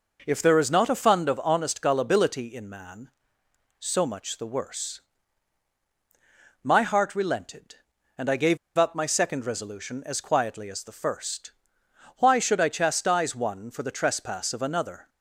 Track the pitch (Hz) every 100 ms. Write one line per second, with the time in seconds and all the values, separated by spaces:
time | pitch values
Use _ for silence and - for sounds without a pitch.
0 | _ _ - 143 165 160 131 170 247 262
1 | 226 190 147 127 156 165 156 - 147 135
2 | 120 202 160 139 117 120 104 101 90 95
3 | 135 _ _ _ _ _ _ _ - 185
4 | 151 98 - - 113 127 - - - -
5 | _ _ _ _ _ _ _ _ _ _
6 | _ _ _ _ _ _ 127 180 214 202
7 | 196 196 190 120 - 156 _ - _ _
8 | _ - 131 135 160 165 _ - 165 160
9 | 156 - 175 143 120 107 104 101 - 127
10 | 147 135 - 143 117 107 104 95 - -
11 | 156 110 - - - _ _ _ _ _
12 | - _ 254 254 - 196 160 - 165 -
13 | 190 180 160 123 117 98 113 - 127 -
14 | 151 - 123 95 - 117 135 170 123 87
15 | _ _